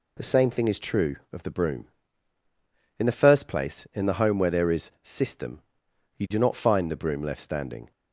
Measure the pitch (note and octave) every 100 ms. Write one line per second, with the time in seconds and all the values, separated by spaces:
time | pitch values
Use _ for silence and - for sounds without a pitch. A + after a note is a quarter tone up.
0 | _ - - C3 C3 A#2+ A#2 G2+ - A2
1 | D#2 C#2 _ F2+ F2 D2 E2+ B1+ - _
2 | _ _ _ _ _ _ _ _ _ _
3 | A#2 - C#3+ C#3+ - D#2 C#2+ - - -
4 | G2 F#2+ G#2+ G2+ F2+ F2 E2+ E2 - _
5 | - - - - B1 B1 _ _ _ _
6 | _ _ G#2 G#2+ B2 - A#2+ G2+ E2+ D2+
7 | E2 C#2+ D2 C#2+ - D2+ C2+ A#1 A1+ _
8 | _